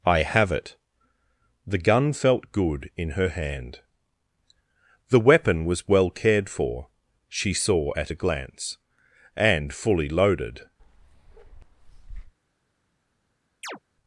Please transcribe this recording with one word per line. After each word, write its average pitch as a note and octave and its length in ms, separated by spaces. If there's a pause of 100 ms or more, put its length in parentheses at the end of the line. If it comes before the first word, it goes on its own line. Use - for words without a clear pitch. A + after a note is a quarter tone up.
"I E2 180
have G#2 280
it!" - 260 (880)
The G2+ 100
gun A#2 360
felt B2+ 380
good D#2 440
in E2 160
her F#2 180
hand. C#2+ 520 (1300)
The B2+ 100
weapon A2 460
was F2 220
well F#2+ 220
cared G#2 400
for, B1+ 400 (380)
she - 260
saw D#2+ 420
at D2+ 180
a D#2+ 40
glance, D2+ 640 (600)
and D#2+ 360
fully E2 360
loaded. D#2 600 (3500)